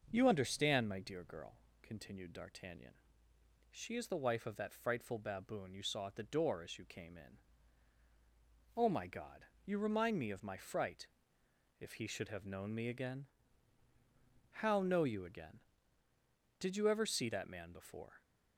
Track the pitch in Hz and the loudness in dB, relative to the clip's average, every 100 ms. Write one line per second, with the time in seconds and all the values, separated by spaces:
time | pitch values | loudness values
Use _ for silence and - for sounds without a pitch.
0 | - 220 262 170 120 - 151 135 110 95 | 2 6 8 8 4 4 6 6 4 -2
1 | 92 92 85 80 57 - - _ - 107 | -4 -8 -8 -10 -10 -16 -20 _ -12 -10
2 | - 98 90 85 90 - 95 87 62 - | -8 -8 -8 -8 -10 -10 -10 -10 -14 -20
3 | _ _ _ _ - _ - - - 233 | _ _ _ _ -20 _ -20 -12 -4 -4
4 | 226 175 127 117 120 104 101 - 120 120 | -2 2 2 2 -2 -6 -8 -2 0 0
5 | - 117 107 98 92 110 95 95 - 110 | 0 -4 -2 -4 -6 -8 -8 -6 -4 -2
6 | 98 110 107 147 160 92 85 - 92 - | -4 -6 -2 2 2 2 -4 -12 -12 -14
7 | 82 85 69 - _ - - _ - _ | -14 -14 -16 -20 _ -20 -20 _ -20 _
8 | - - - _ - - - 240 233 139 | -20 -20 -20 _ -20 -20 -10 2 4 4
9 | 92 - 73 69 - _ - 202 214 214 | 0 -8 -10 -14 -20 _ -4 0 2 2
10 | 226 202 113 98 101 95 - 180 113 82 | 2 2 0 -2 -6 -8 -4 0 0 -2
11 | - _ _ _ _ _ _ _ - - | -18 _ _ _ _ _ _ _ -12 -6
12 | 110 - 110 104 92 98 101 113 117 123 | -4 -2 -4 -4 -6 -4 -4 -2 -2 -2
13 | 127 131 139 _ _ _ _ _ _ _ | -4 -6 -10 _ _ _ _ _ _ _
14 | _ _ - - _ - 220 202 190 180 | _ _ -20 -20 _ -2 2 4 6 6
15 | 147 104 87 - 78 - _ _ _ _ | 4 2 -4 -8 -12 -14 _ _ _ _
16 | _ _ _ _ _ _ 190 196 208 214 | _ _ _ _ _ _ -2 4 4 6
17 | 220 - 117 101 90 90 85 82 - - | 2 2 0 0 -4 -8 -10 -12 -14 -12
18 | - - _ _ _ | -14 -16 _ _ _